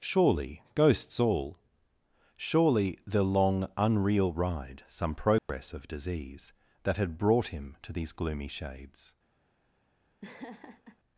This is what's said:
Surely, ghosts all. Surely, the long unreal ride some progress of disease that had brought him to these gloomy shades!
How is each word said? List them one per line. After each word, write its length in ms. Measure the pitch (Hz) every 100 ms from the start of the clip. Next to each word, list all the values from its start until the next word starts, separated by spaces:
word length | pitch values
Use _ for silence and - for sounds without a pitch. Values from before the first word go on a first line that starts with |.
Surely, 600 | - 190 170 82 67 76 _
ghosts 460 | - 156 - - -
all. 400 | 120 85 69 - _ _ _ _ _ _ _
Surely, 640 | _ - 156 165 117 98 -
the 160 | - 104
long 480 | 95 98 95 95 92 -
unreal 560 | 110 107 98 104 95
ride 500 | 78 90 80 65 65 -
some 260 | - 85
progress 600 | 76 107 110 - 67 -
of 120 | 71 67
disease 680 | 76 78 85 67 69 - _ _ _
that 160 | - 90
had 220 | 95 80
brought 300 | 101 117 -
him 280 | 78 69 71
to 100 | -
these 220 | 82 80
gloomy 340 | - 82 73 71
shades! 680 | - 73 67 69 - - _ _ _ _ _ _ _ _ _ _ _ 202 - 269 214 - - - _ _